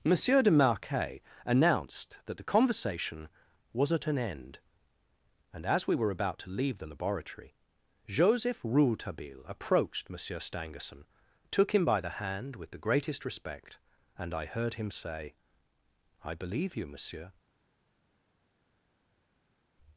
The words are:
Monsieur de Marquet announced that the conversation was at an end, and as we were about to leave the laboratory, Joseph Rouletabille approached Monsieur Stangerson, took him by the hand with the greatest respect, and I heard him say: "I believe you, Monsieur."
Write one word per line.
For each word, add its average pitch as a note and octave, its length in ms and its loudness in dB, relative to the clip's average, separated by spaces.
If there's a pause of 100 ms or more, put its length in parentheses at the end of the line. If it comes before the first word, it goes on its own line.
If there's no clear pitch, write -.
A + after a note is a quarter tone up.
Monsieur B3 380 4
de A3 80 4
Marquet A#2 720 4 (240)
announced B2 800 2
that F#2 120 -6
the - 140 -8
conversation G2 760 0 (440)
was C#3 200 0
at E3 160 0
an D3+ 100 0
end, D#2+ 400 -6 (960)
and E2 100 -10
as C3 240 0
we F#3 80 2
were A2+ 140 2
about F#2+ 300 -2
to - 100 -12
leave A2+ 300 -4
the - 80 -8
laboratory, F2+ 680 -6 (540)
Joseph A3 560 2
Rouletabille G2+ 840 0
approached - 600 0
Monsieur F2 300 -6
Stangerson, D2+ 640 -8 (480)
took G3 240 4
him F#3+ 100 6
by A2+ 160 4
the F2 160 -6
hand G#2+ 400 -6
with F2 160 -12
the E2 60 -12
greatest C3+ 480 0
respect, - 520 -8 (400)
and F2 160 -4
I D#2 120 -2
heard A#2 300 -4
him G#2+ 140 -4
say: D#2+ 440 -6 (920)
"I D#2+ 100 -6
believe G#2+ 440 -4
you, F2+ 80 -4
Monsieur." D#2+ 480 -10 (2750)